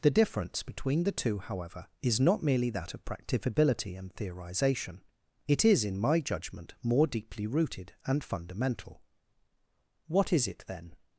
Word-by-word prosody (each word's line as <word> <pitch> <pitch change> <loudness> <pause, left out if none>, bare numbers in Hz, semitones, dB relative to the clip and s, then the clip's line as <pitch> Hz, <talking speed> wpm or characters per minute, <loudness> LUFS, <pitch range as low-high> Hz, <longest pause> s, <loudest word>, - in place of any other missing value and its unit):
The 150 -3 +6
difference 220 -1 +2
between 145 +5 -1
the 200 - +2
two, 115 - -1
however, 90 -2 -8
is 120 -4 +3
not 175 +10 +5
merely 125 -5 +2
that 95 -6 -6
of - - -18
practicability 120 -9 0
and 95 -1 -11
theorization. 90 +2 -2 0.5
It 145 +6 +4
is, 215 - +7
in 95 -1 -3
my 150 +10 +4
judgment, 145 - -6
more 120 +6 +4
deeply 110 -6 -6
rooted 110 - -2
and 135 +2 +1
fundamental. 100 +8 -5 1.1
What 190 +4 +2
is 145 -9 +4
it, - - -11
then? 85 -3 -11
120 Hz, 150 wpm, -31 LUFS, 95-145 Hz, 1.1 s, is